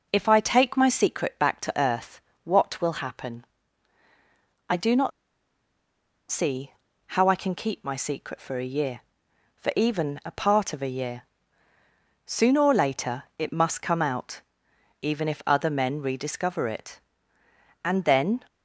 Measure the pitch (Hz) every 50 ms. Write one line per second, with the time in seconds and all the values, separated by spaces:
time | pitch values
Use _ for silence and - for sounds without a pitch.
0 | _ _ - 196 - 220 220 220 214 - - 247 269 247 - 262 262 262 - -
1 | - 175 _ - - - - _ 147 143 - - - - - - 143 131 117 117
2 | - - - - _ _ _ _ _ 165 180 196 - - - - 175 170 156 -
3 | 143 131 - - - 123 117 120 117 _ _ _ _ _ _ _ _ _ _ _
4 | _ _ _ _ _ _ _ _ _ _ _ _ _ - 175 175 - 226 240 254
5 | 277 - _ _ _ _ _ _ _ _ _ _ _ _ _ _ _ _ _ _
6 | _ _ _ _ _ - - - 180 147 131 131 139 - _ _ _ _ _ _
7 | _ _ - 190 185 190 185 - - 190 180 - - 226 - _ - 139 135 135
8 | - - 143 - _ - - - - - 135 123 127 127 131 147 147 135 123 113
9 | _ _ _ _ _ _ _ _ _ _ _ _ - - - 175 226 233 220 185
10 | 156 143 143 143 _ 170 _ - - 202 202 214 196 - - 135 139 131 127 131
11 | 127 123 120 120 _ _ _ _ _ _ _ _ _ _ _ _ _ _ _ _
12 | _ _ _ _ _ - - - 226 247 269 302 294 285 269 202 147 139 131 -
13 | - 131 120 135 - _ _ - 160 - - 165 165 160 - - - - 170 165
14 | 160 143 127 123 - - - - _ _ _ _ _ _ _ _ _ _ _ _
15 | - 151 151 147 156 156 147 - - - 143 139 165 160 147 139 131 127 139 151
16 | 139 135 131 135 - 147 - - - 180 175 170 135 113 107 - _ - - -
17 | _ _ _ _ _ _ _ _ _ _ _ _ _ _ _ _ - 175 185 190
18 | 165 151 139 131 139 185 226 254 - _ _ _